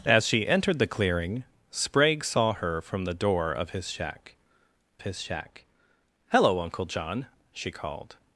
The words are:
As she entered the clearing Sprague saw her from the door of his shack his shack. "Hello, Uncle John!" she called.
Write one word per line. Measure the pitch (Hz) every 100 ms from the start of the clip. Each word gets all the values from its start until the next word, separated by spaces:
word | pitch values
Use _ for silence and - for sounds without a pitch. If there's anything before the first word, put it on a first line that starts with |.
As | 123 113 -
she | 117 101
entered | 185 196 156
the | 107
clearing | - 95 87 85 120 - _ _
Sprague | - - 139 151 156
saw | - 127 110
her | 101 87 82
from | - 98
the | 90
door | 85 104 90 80
of | 65 85
his | 98 -
shack | - 78 - - _ _ _ _ _ _ _
his | 101 92
shack. | - 82 - - _ _ _ _ _ _ _
"Hello, | 254 120 92
Uncle | 85 -
John!" | 90 95 80 107 135 _ _
she | - -
called. | - 78 71 - - _